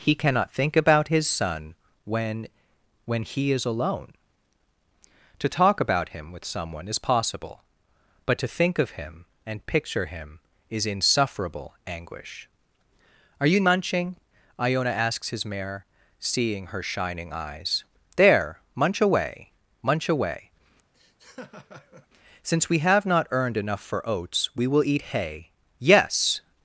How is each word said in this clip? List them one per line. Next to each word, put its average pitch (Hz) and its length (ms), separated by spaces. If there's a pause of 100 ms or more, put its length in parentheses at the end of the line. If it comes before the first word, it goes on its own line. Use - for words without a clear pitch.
He - 140
cannot 131 360
think 143 240
about 151 340
his 156 180
son 78 480 (300)
when 110 420 (580)
when 117 160
he 139 300
is 131 140
alone... 123 480 (1200)
To 139 120
talk 196 300
about 90 300
him 78 220
with 87 120
someone 82 440
is 110 100
possible, - 640 (640)
but 123 140
to 123 80
think 175 320
of - 180
him 82 280 (200)
and 110 220
picture 107 400
him 78 320 (320)
is 107 160
insufferable 98 880 (100)
anguish... - 640 (920)
"Are 139 60
you 185 160
munching?" 180 540 (440)
Iona 127 300
asks 113 400
his 110 160
mare, 98 400 (340)
seeing 104 540
her 95 80
shining 87 500
eyes. 76 520 (320)
"There, 107 420 (160)
munch 160 280
away, 131 500 (320)
munch 147 260
away... 113 400 (1900)
Since 165 240
we 165 120
have 190 260
not 175 260
earned 127 240
enough 104 260
for - 240
oats, 92 480
we 120 140
will 143 160
eat 143 200 (120)
hay... 80 360 (280)
Yes - 640 (240)